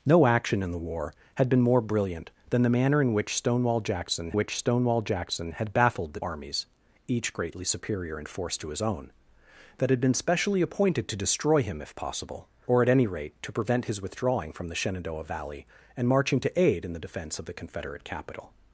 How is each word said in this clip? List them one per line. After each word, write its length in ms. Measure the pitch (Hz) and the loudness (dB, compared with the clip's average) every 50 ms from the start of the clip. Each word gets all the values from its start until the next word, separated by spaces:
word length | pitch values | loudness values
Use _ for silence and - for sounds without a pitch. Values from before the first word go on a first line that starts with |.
| _ | _
No 200 | 131 156 175 147 | 6 6 8 8
action 380 | 120 117 117 - - 120 101 95 | 6 6 4 2 0 -2 0 0
in 80 | 87 | -2
the 80 | 87 85 | -4 -6
war 340 | 85 82 82 82 76 82 - _ _ _ _ | -6 -6 -4 -4 -6 -6 -8 _ _ _ _
had 120 | - 135 | 0 2
been 140 | 123 131 127 | 4 4 4
more 200 | 123 120 123 127 | 6 6 4 4
brilliant 500 | 110 104 107 107 101 98 87 82 80 - _ _ _ - | 2 2 0 0 0 -2 -4 -8 -12 -16 _ _ _ -2
than 140 | - 123 123 | 2 2 4
the 80 | 120 | 4
manner 320 | 120 123 127 139 147 151 139 | 4 2 2 2 2 2 2
in 100 | 123 107 | 2 2
which 240 | 104 104 - - | 0 -2 -2 -6
Stonewall 440 | - - 123 120 123 123 120 117 117 | -2 0 0 0 2 0 0 0 -2
Jackson 500 | 104 - 101 87 87 - - - 85 82 82 | -2 -2 -4 -4 -4 -6 -6 -6 -6 -2 0
which 240 | 104 104 - - - | 0 0 0 -4 -2
Stonewall 440 | - 127 120 123 123 120 117 117 | 0 2 2 4 4 2 2 0
Jackson 500 | 107 101 107 87 87 - - - 87 82 | 0 -2 -2 -2 -2 -6 -6 -8 -6 -8
had 220 | 82 - 113 104 - | -6 -6 -6 0 4
baffled 400 | 120 120 123 - - 87 76 76 | 4 4 4 4 0 -8 -8 -8
the 60 | - | -8
armies 460 | - 90 82 73 71 71 - - - _ _ _ _ _ _ _ _ | -6 -6 -6 -8 -10 -8 -8 -8 -8 _ _ _ _ _ _ _ _
each 260 | - 120 117 110 - _ | -4 -4 -2 -2 -4 _
greatly 320 | - 87 82 - 92 90 | -4 -6 -6 -6 -6 -4
superior 540 | - - 90 - - 110 95 87 80 78 76 | -4 -4 -4 -4 -4 -4 -4 -4 -6 -8 -8
in 60 | 76 | -10
force 320 | - - - 90 82 - | -10 -8 -6 -6 -4 -6
to 120 | - - 78 | -6 -6 -8
his 120 | 76 82 | -4 -2
own 300 | 107 110 98 73 65 - _ _ _ _ _ _ _ _ - - - - _ | 0 0 -2 -2 -8 -14 _ _ _ _ _ _ _ _ -20 -20 -20 -20 _
that 120 | - 135 127 | -2 2 4
had 100 | 135 123 | 4 4
been 140 | 131 131 123 | 6 4 4
specially 480 | - - - 175 170 - 208 202 190 | 4 2 0 0 2 2 0 2 2
appointed 480 | 170 - - - 202 196 156 123 104 - | 0 0 2 2 2 2 2 0 -2 -4
to 80 | 107 | -6
destroy 440 | 98 98 - - - - 147 156 147 | -4 -2 -2 -2 0 2 4 4 4
him 200 | 113 98 82 76 | 2 0 -4 -8
if 140 | 71 - - | -10 -12 -10
possible, 500 | - - 69 - - - - 65 - - _ _ _ _ | -8 -8 -6 -6 -8 -10 -10 -10 -12 -12 _ _ _ _
or 160 | - 123 123 | 2 4 6
at 80 | 120 120 | 6 6
any 160 | 127 135 123 | 6 4 4
rate 300 | 104 90 80 73 76 _ _ - | 2 0 -6 -8 -10 _ _ -14
to 80 | - | -6
prevent 340 | - - 107 - 123 123 113 | -4 -4 0 0 0 0 0
his 160 | - 107 101 | -2 -6 -6
withdrawing 520 | 95 95 - - 123 127 127 113 80 78 71 | -6 -10 -8 -2 0 0 0 0 -4 -6 -10
from 160 | - 90 82 | -8 -8 -6
the 60 | 82 | -6
Shenandoah 500 | - - 110 95 92 82 82 80 78 78 | -4 -2 -2 -4 -2 -6 -6 -6 -6 -6
Valley 420 | - 87 78 73 71 73 69 - _ - - _ _ - | -6 -6 -6 -6 -8 -10 -12 -14 _ -20 -20 _ _ -6
and 100 | - 120 | -2 2
marching 320 | 123 131 135 135 - 147 127 | 4 4 4 4 4 0 2
to 200 | - - - 175 | 0 0 2 4
aid 260 | 185 160 101 87 82 | 4 4 2 0 -4
in 80 | 90 85 | -8 -8
the 60 | 80 | -8
defense 400 | 80 - - - 80 78 - - | -10 -8 -10 -10 -8 -8 -10 -8
of 60 | 82 | -8
the 80 | - 85 | -10 -10
Confederate 520 | - - - - 85 - 69 71 73 - | -10 -12 -10 -10 -10 -10 -8 -10 -12 -10
capital. 480 | - - 78 - - - - - - _ _ _ _ | -8 -8 -8 -8 -10 -14 -14 -14 -16 _ _ _ _